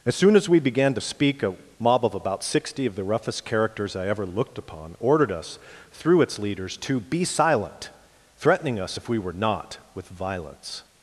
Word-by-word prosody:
As 120 0 0
soon 200 +3 +7
as 195 -4 +6
we 170 -1 +8
began 135 -1 +2
to - - -4
speak 140 -1 0
a 95 - 0 0.2
mob 120 +2 +3
of 105 - +1
about 95 +1 -4
sixty 150 -3 -1
of 105 - -8
the 100 - -5
roughest 110 +5 -3
characters 110 -5 -2
I 95 0 -5
ever 105 0 -2
looked 90 - -5
upon 80 +1 -14
ordered - - +4
us, - - -8 0.3
through 175 +3 +4
its - - 0
leaders, 95 -3 -6
to" 130 +8 -2
be 165 +3 0
silent," 170 - +1 0.4
threatening - - +2
us, - - -6
if - - -10
we 115 -2 0
were 90 -4 -6
not, 105 +2 -3 0.2
with - - -12
violence. 90 -6 -9
110 Hz, 195 wpm, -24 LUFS, 95-135 Hz, 0.4 s, we